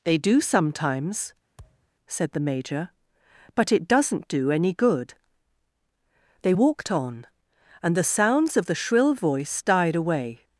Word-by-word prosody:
"They 165 -1 +2
do 210 - +3
sometimes," 150 - -1 0.7
said 165 -4 -4
the 160 - -4
Major, 145 +3 -4 0.6
"but 230 -1 +1
it 185 -6 +2
doesn't 275 +4 +1
do 140 -2 -1
any 170 +5 +1
good." 200 - 0 1.3
They 185 -1 +3
walked 255 +3 +1
on, 125 -7 -4 0.6
and 170 0 0
the 185 - +2
sounds 260 - +3
of - - +2
the 175 - -2
shrill 255 - +2
voice 145 - -3
died 180 -4 +2
away. 145 -9 -3
170 Hz, 135 wpm, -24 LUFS, 145-210 Hz, 1.3 s, do